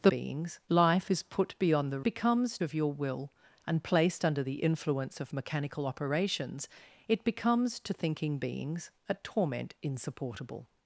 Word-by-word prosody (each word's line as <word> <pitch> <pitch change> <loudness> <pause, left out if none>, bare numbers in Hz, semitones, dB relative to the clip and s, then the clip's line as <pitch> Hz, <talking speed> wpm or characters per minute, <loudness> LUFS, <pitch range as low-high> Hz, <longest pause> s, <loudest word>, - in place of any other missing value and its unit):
The 195 - +10
beings 170 -3 +3
life 175 +3 +6
is 185 - +3
put 195 -1 -1
beyond 150 -6 +3
the 135 - -3
becomes 235 +1 +2
of 155 -3 -2
your 150 -2 +1
will, 140 -1 -4 0.3
and 165 -2 0
placed 170 0 +3
under 150 -4 +3
the 135 +3 -5
influence 150 -3 0
of 140 - -8
mechanical 145 +1 -3
operations, 145 +1 -1 0.4
it 225 -2 +2
becomes, 235 +1 +2
to 195 - -4
thinking 155 -3 -1
beings, 145 +5 -5 0.2
a - - +1
torment - - -2
insupportable. 135 -4 -7
155 Hz, 150 wpm, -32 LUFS, 140-180 Hz, 0.4 s, The